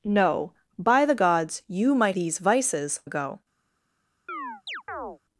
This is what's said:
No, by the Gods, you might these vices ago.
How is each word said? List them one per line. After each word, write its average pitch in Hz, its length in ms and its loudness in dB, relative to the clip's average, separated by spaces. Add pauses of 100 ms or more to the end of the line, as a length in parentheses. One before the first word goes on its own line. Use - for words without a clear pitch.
No, 190 480 2 (280)
by 247 260 4
the 294 80 2
Gods, 170 540 2
you 214 260 0
might 214 220 2
these 170 240 -2
vices 175 680 0
ago. 143 360 -8 (2000)